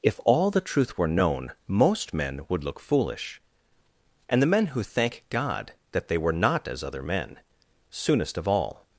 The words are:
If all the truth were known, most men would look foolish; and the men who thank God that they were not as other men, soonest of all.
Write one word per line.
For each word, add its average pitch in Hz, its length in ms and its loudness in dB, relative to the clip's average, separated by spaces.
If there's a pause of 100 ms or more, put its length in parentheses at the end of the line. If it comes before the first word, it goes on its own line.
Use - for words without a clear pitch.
If - 220 2
all 160 240 4
the 196 120 0
truth - 360 -2
were 87 100 2
known, 80 440 0 (160)
most 127 460 2
men 71 360 -4
would 87 140 -2
look 71 160 -8
foolish; 98 640 -2 (840)
and 123 140 2
the 139 60 4
men 202 200 2
who 131 140 -4
thank - 480 -2
God 117 440 -4 (180)
that - 160 -4
they 85 100 0
were 82 160 2
not 113 340 0
as 65 160 -6
other 67 200 -8
men, 78 360 -4 (520)
soonest - 480 0
of 85 100 -4
all. 98 380 -2 (120)